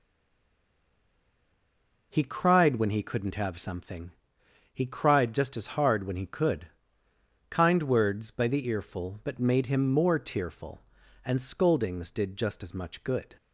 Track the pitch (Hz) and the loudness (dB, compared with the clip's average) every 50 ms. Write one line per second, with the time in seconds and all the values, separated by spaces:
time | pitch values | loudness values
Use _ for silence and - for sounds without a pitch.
0 | _ _ _ _ _ _ _ _ _ _ _ _ _ _ _ _ _ _ _ _ | _ _ _ _ _ _ _ _ _ _ _ _ _ _ _ _ _ _ _ _
1 | _ _ _ _ _ _ _ _ _ _ _ _ _ _ _ _ _ _ _ _ | _ _ _ _ _ _ _ _ _ _ _ _ _ _ _ _ _ _ _ _
2 | _ _ - 156 143 - - - - 180 180 185 175 151 127 110 110 104 104 107 | _ _ -2 -2 -2 -2 -6 0 4 4 6 6 6 4 4 2 0 0 0 -2
3 | 98 - - 113 95 98 - 107 104 95 87 - - 98 90 90 - - 95 85 | -2 -2 -6 -4 -4 -4 -2 -2 -4 -4 -4 -6 -8 -6 -8 -8 -10 -10 -12 -12
4 | 87 90 - _ _ _ _ _ _ _ _ _ _ _ _ - 131 127 - - | -12 -14 -16 _ _ _ _ _ _ _ _ _ _ _ _ -6 -6 -6 -4 0
5 | - 151 143 143 127 113 113 135 139 127 - 113 - - - - 147 135 113 104 | 4 4 6 6 4 2 2 -2 -2 -2 -2 -8 -8 -6 -2 2 2 2 2 2
6 | 98 95 92 90 95 - - - 151 156 101 76 80 - _ _ _ _ _ _ | 0 -4 -4 -6 -6 -8 -4 -2 0 0 0 -2 -6 -18 _ _ _ _ _ _
7 | _ _ _ _ _ _ _ _ _ _ - - 165 170 180 180 156 135 127 113 | _ _ _ _ _ _ _ _ _ _ 2 4 4 4 4 2 2 2 4 4
8 | 107 101 101 104 110 - _ - 120 120 135 143 127 123 110 104 95 - - 98 | 4 2 0 -4 -8 -10 _ -2 0 0 0 -2 -2 -2 -4 -4 -4 -6 -8 -8
9 | 87 90 98 104 _ 147 127 - 123 123 123 131 131 110 139 135 135 131 131 147 | -6 -6 -8 -8 _ -8 -4 0 0 2 2 2 0 0 0 0 2 2 2 2
10 | 170 180 165 143 127 - - 107 90 85 - - 82 78 80 - _ _ _ _ | 2 2 0 0 -2 -4 -4 -4 -4 -4 -8 -12 -14 -14 -14 -16 _ _ _ _
11 | _ - - - _ 127 127 131 127 - - - 185 175 165 139 113 95 90 87 | _ -20 -20 -12 _ -4 -2 -2 -2 -6 -2 2 4 4 4 4 2 -2 -2 -6
12 | 85 - _ 113 104 95 98 - 117 104 - - - 85 - 95 90 82 - - | -8 -8 _ -4 -4 -4 -2 -4 -4 -4 -4 -6 -12 -8 -8 -8 -8 -8 -12 -10
13 | _ - 131 113 - _ - _ _ _ | _ -4 -4 -4 -4 _ -20 _ _ _